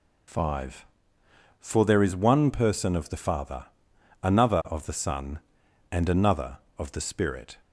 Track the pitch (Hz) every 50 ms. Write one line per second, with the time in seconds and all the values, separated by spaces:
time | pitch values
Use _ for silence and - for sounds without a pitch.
0 | _ _ _ _ _ - - - 82 78 73 69 65 65 - - - _ _ _
1 | _ _ _ _ _ _ _ _ _ _ _ _ - - - 110 107 98 107 104
2 | 101 95 95 90 98 117 131 151 151 139 - - 120 107 98 - - 95 90 85
3 | 76 - - - - 101 85 73 69 - 69 64 - _ _ _ _ _ _ _
4 | _ _ _ _ - 92 95 110 123 117 104 85 - - 82 78 - - 78 -
5 | - 90 71 69 69 69 73 - _ _ _ _ _ _ _ _ _ _ - 87
6 | 85 90 87 90 101 104 95 76 65 - - - _ _ _ - 80 - - -
7 | - - - - 95 73 64 65 - - - _ _ _